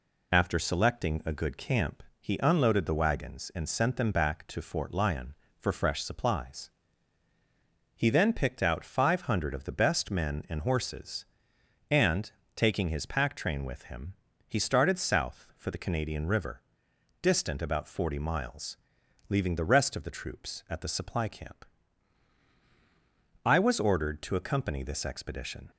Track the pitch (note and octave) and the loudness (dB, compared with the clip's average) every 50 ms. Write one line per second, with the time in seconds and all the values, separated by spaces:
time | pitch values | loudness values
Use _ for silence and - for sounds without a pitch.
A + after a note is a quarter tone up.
0 | _ _ _ _ _ _ F2+ F2+ F2 - - E2 - - F2 F2 G#2 A#2+ A#2+ - | _ _ _ _ _ _ 4 4 4 4 0 -2 0 0 0 4 4 2 2 2
1 | - D#2+ D#2 D#2 - E2 D#2 - D#2+ D2 - - - - C3+ A#2 F2 - - _ | -2 -2 -2 -2 -2 -4 -2 -2 -2 -2 -2 -6 -4 0 0 0 0 0 -4 _
2 | - - _ _ _ - G2+ - - C#3+ F3 E3 C3+ A2+ G#2 G2+ E2 - D#2+ D#2 | -20 -20 _ _ _ -4 -2 2 4 4 4 6 4 4 4 4 2 2 0 2
3 | D#2+ D#2 D2 C2+ D2 B1 C2 - - - - F2 D#2 - - - A2+ A#2 A#2+ - | 4 2 2 0 -4 -10 -10 -12 -12 -8 -6 -6 -4 -4 0 0 0 0 2 0
4 | B2 A2 G2 E2+ D#2 D2+ D2+ - - - - E2+ - - - E2 C#2+ C2 C#2+ F#2 | 0 2 2 2 2 2 0 -4 -10 -10 -10 -10 -8 -4 -4 -4 -4 -2 -2 0
5 | G#2 G2+ D#2+ C2 A#1+ C#2 D2 _ _ _ _ _ - G2+ F#2+ - - D#2 D2 - | 0 0 0 -2 -6 -10 -14 _ _ _ _ _ -2 -2 0 2 0 0 0 0
6 | - - D#2+ - - B2 G#2+ D2 A#1+ B1+ - - - - _ _ _ _ _ _ | -6 -8 -8 -2 0 0 0 0 -4 -8 -14 -16 -16 -16 _ _ _ _ _ _
7 | _ _ _ _ _ _ _ _ _ _ _ _ _ _ _ _ _ _ _ _ | _ _ _ _ _ _ _ _ _ _ _ _ _ _ _ _ _ _ _ _
8 | - A2+ A2+ D#3 G3 A3+ A3+ - D#3 B2 - - G2+ E2+ D#2+ - - - - - | 2 4 6 6 4 4 2 2 0 -2 0 2 2 2 2 0 -4 -6 0 2
9 | C3 D#3 F3+ F3+ - - A2+ F2+ D2 C#2+ C2 C2+ - - D2 - A2 B2+ E3+ - | 2 2 2 0 0 0 0 0 0 -2 -4 -4 -6 -6 0 2 2 2 2 0
10 | - - G#2 F2+ D#2+ D2 C#2+ D2+ - - E2 D#2 D#2 A#2 B2+ B2 - - - C2+ | -2 -2 -2 0 0 0 -2 -4 -4 -4 -4 -2 0 0 0 0 -2 -4 -10 -10
11 | - - - - - _ _ _ _ _ _ _ _ _ _ _ _ _ D3 D3 | -12 -12 -12 -12 -14 _ _ _ _ _ _ _ _ _ _ _ _ _ 4 4
12 | A#2 F2 D#2+ F#2 A2 - _ _ _ _ _ - A#2 A2 G#2 - F#2+ E2 D#2 D2 | 4 4 2 0 -2 -6 _ _ _ _ _ 2 2 2 4 2 0 0 -2 -4
13 | - - - C3+ C#3+ C#3 - - - F#2 D2+ C#2 C#2 C2 B1 - - - B1+ A#1 | -6 -4 -2 -2 -2 -2 -4 -4 -4 -2 -2 -2 -4 -6 -8 -10 -12 -12 -12 -10
14 | C2+ F2 - _ _ _ _ _ _ _ - G#2+ - - - B2+ C#3 E3+ F#3+ F3+ | -10 -12 -12 _ _ _ _ _ _ _ -4 -2 0 2 4 4 4 4 0 -2
15 | - - A2 E2+ C2 B1 - - - _ _ _ - G2+ E2+ - - G2+ F2 D#2 | -2 0 0 0 0 -2 -8 -14 -20 _ _ _ -6 -6 -6 -4 -4 -2 0 0
16 | D#2 D2+ D2+ D2+ D2+ E2+ G#2 G#2+ D#2+ B1 A1+ - _ _ _ _ _ _ _ _ | 0 -2 -2 -4 0 0 0 0 -2 -4 -10 -12 _ _ _ _ _ _ _ _
17 | _ _ _ _ - F3+ F#3 - - - D#2 D2 E2 D2 D#2 D2+ D2+ - - - | _ _ _ _ 0 2 2 2 0 -2 -2 -2 -2 0 0 -2 -2 -4 -4 -2
18 | F2+ D#2 C#2+ C#2+ D2+ D#2+ E2 D2+ B1+ A#1 - D2+ - - - _ _ _ _ _ | -2 0 0 -2 -2 -2 -2 -4 -4 -6 -12 -12 -12 -12 -12 _ _ _ _ _
19 | _ _ _ _ _ _ G2+ G2+ F#2 F#2 E2+ D#2 D#2+ F2 A#2+ C#3 C3+ - - - | _ _ _ _ _ _ 0 0 2 2 0 0 2 4 4 4 4 2 -6 -6
20 | D2+ E2 - - - - B1 - - - - - - - E2+ - - F2+ - - | -8 -8 -10 -8 -10 -10 -10 -10 -12 -14 -14 -14 -8 -8 -8 -6 -6 -6 -6 -6
21 | F#2 - - A#2+ A2+ G#2 - - - - - _ - - _ _ _ _ _ _ | -8 -4 -4 -4 -4 -4 -6 -10 -14 -14 -14 _ -20 -20 _ _ _ _ _ _
22 | _ _ _ _ _ _ _ _ _ _ _ _ _ _ _ _ _ _ _ _ | _ _ _ _ _ _ _ _ _ _ _ _ _ _ _ _ _ _ _ _
23 | _ _ _ _ _ _ _ _ _ A#2 C3 F3 G3 B3 A#3+ - - G#2 F#2+ D#2+ | _ _ _ _ _ _ _ _ _ 4 6 6 6 4 2 4 4 4 4 4
24 | D#2 D#2 D2+ - - - G2 F2+ - - - - - - D2+ C2+ C2 C#2+ C#2+ - | 2 -2 -2 -4 -4 -2 -2 -2 0 0 -2 0 0 -2 -4 -4 -4 -4 -6 -4
25 | - C#2 B1+ - - - - C2+ C#2 - - D2 C#2 C2 _ | -6 -6 -8 -8 -10 -8 -8 -8 -8 -8 -10 -12 -14 -16 _